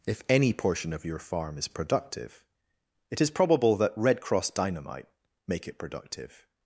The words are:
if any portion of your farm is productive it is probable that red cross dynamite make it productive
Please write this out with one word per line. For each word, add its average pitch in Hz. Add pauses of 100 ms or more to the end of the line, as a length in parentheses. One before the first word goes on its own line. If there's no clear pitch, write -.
if -
any 131
portion 85
of 78
your 80
farm 78
is 71
productive - (640)
it -
is 147
probable 147
that 104
red 113
cross -
dynamite 82 (400)
make 87
it -
productive - (180)